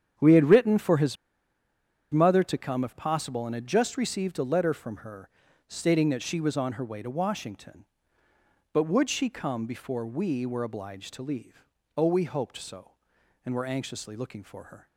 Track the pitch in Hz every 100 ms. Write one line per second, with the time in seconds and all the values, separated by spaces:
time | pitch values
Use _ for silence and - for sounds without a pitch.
0 | _ _ 151 165 143 226 220 214 - 156
1 | 147 - _ _ _ _ _ _ _ _
2 | _ 151 170 185 175 147 - 127 127 -
3 | 156 156 - 123 117 117 120 208 240 -
4 | 233 202 185 165 127 170 170 143 120 101
5 | 110 101 95 _ _ _ _ - 170 165
6 | 156 123 - 170 151 147 127 117 120 107
7 | 110 139 190 208 117 98 - 85 _ _
8 | _ _ _ _ _ _ _ 151 156 214
9 | 294 - 254 - 151 120 113 120 - 123
10 | 113 127 202 127 123 120 117 110 98 98
11 | - - 131 131 - _ _ _ _ -
12 | 165 180 170 151 117 - - 92 - _
13 | _ _ _ _ 127 123 131 131 127 120
14 | - 107 127 104 92 98 - - _